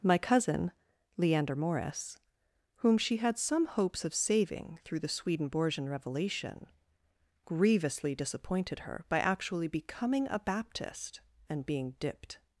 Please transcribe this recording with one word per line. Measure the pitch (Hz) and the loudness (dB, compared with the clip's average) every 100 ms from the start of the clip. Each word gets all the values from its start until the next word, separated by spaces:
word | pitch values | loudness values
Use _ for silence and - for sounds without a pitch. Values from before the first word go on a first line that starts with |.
My | 190 175 | 6 4
cousin, | - 247 226 151 175 _ _ _ _ | 6 4 4 0 -2 _ _ _ _
Leander | - 175 156 147 | 0 4 4 2
Morris, | 139 165 156 92 - - - _ _ _ _ _ _ | 0 0 0 -2 -8 -12 -14 _ _ _ _ _ _
whom | 233 220 | 4 4
she | - 226 | 2 0
had | 233 233 | 0 0
some | - 311 320 | 0 2 2
hopes | - 190 - | 2 0 0
of | 160 | -4
saving | - - 214 190 - - 160 | -2 2 4 2 -2 -10 -14
through | - 160 | -6 -4
the | 151 | -4
Swedenborgian | - - 160 143 156 160 151 139 | -4 -2 0 0 2 0 0 -4
revelation, | 139 127 135 196 - 117 - - _ _ _ _ _ _ _ | -4 -4 -2 -2 -4 -8 -10 -18 _ _ _ _ _ _ _
grievously | - 160 208 220 151 - 147 | -6 4 6 6 2 -2 -4
disappointed | 139 139 - - 185 180 - | -2 -4 -6 -2 -2 -2 -6
her | - 60 - | -8 -12 -2
by | 160 | 0
actually | - 190 - 175 165 | 2 0 -4 -4 -2
becoming | 160 - - 240 269 277 | -4 -6 -4 0 0 0
a | 214 | -4
Baptist | - 196 220 - - - - - _ _ - | -4 -4 -6 -8 -10 -10 -14 -16 _ _ -8
and | 151 135 | -6 -2
being | 143 131 131 | -4 -4 -4
dipped. | 147 - - - _ _ | -6 -6 -16 -18 _ _